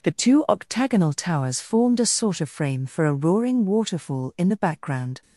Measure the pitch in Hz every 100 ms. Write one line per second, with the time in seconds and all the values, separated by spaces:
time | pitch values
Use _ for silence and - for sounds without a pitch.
0 | 170 - 240 285 - - - 220 262 226
1 | 160 143 180 156 131 127 - 226 247 240
2 | 226 - 220 175 156 - 147 131 131 -
3 | 156 143 160 202 247 254 190 214 214 170
4 | - 135 131 - 180 214 185 151 - 131
5 | 127 127 _